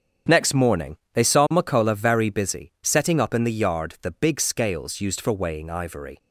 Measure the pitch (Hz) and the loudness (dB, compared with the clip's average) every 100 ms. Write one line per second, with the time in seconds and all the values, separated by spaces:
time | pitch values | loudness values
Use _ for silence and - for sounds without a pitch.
0 | _ _ - 160 - 139 123 92 71 80 | _ _ 4 4 4 2 2 2 -4 -14
1 | _ - 117 147 147 165 - 127 110 104 | _ 0 4 4 4 2 2 2 2 0
2 | 117 117 110 107 95 73 - _ - 151 | 0 2 0 -2 -4 -6 -12 _ -2 0
3 | 147 160 110 117 117 110 101 82 80 - | 2 0 2 0 0 0 0 0 -6 -8
4 | 90 - 156 147 - - 110 82 64 - | -12 0 0 0 -4 -2 -2 -2 -8 -6
5 | 101 90 - 101 87 78 80 85 85 76 | -6 -4 -4 -2 -4 -6 -8 -8 -8 -10
6 | 69 71 _ | -14 -16 _